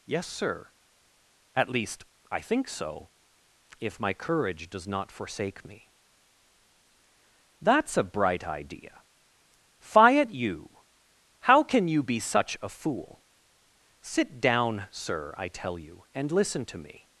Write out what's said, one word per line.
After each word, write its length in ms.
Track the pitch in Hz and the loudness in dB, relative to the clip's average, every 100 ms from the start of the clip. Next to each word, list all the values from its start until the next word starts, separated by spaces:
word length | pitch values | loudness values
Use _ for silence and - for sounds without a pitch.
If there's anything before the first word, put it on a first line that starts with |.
"Yes, 220 | - 151 - | -4 -4 -4
sir; 440 | - 175 85 - _ _ _ _ _ _ _ _ | -4 -4 -4 -10 _ _ _ _ _ _ _ _
at 140 | - 123 | -2 0
least 360 | 123 104 - - _ _ | -2 -4 -10 -16 _ _
I 100 | 87 | -8
think 260 | - 240 262 | -2 -2 -2
so, 420 | - 76 78 - _ _ _ _ _ _ - | -6 -8 -8 -14 _ _ _ _ _ _ -10
if 200 | 113 - | -10 -4
my 140 | 101 | -4
courage 560 | 95 - 165 107 82 85 | -4 -2 -2 -2 -6 -10
does 180 | 98 92 | -12 -6
not 240 | 98 98 | -6 -6
forsake 540 | - 98 - 98 - | -10 -12 -6 -6 -8
me." 260 | - 101 _ _ _ _ _ _ _ _ _ _ _ _ _ _ _ _ _ _ | -18 -20 _ _ _ _ _ _ _ _ _ _ _ _ _ _ _ _ _ _
"That's 360 | 175 285 - 190 | 2 2 2 -2
a 60 | |
bright 400 | 101 101 95 90 | -2 2 2 2
idea! 600 | 87 73 71 80 - - _ _ _ _ _ _ _ _ | -4 -8 -10 -14 -16 -20 _ _ _ _ _ _ _ _
Fie 400 | - 214 226 285 | 4 8 8 8
at 120 | 254 | 0
you! 480 | 135 117 78 - - _ _ _ _ _ _ | -2 -2 -2 -10 -20 _ _ _ _ _ _
How 220 | - 277 | 8 8
can 240 | 294 254 175 | 8 2 4
you 160 | 156 | 0
be 160 | 131 117 | 0 -4
such 380 | - 104 - - | 2 2 0 -6
a 80 | 101 | -10
fool? 540 | - 160 110 - - _ _ _ _ _ _ _ _ | -6 -4 -4 -8 -20 _ _ _ _ _ _ _ _
Sit 400 | - - 311 127 | -4 -2 -2 2
down, 460 | 127 120 117 107 98 | 2 4 2 -2 -8
sir, 420 | - - 85 73 73 | -12 -4 -4 -4 -8
I 100 | 92 | -10
tell 300 | - 98 87 | -6 -8 -8
you, 280 | 78 92 - | -12 -20 -14
and 180 | 135 147 | -8 -2
listen 340 | 175 202 160 | 0 0 -2
to 120 | 117 90 | -8 -12
me." 320 | 73 - _ _ | -14 -20 _ _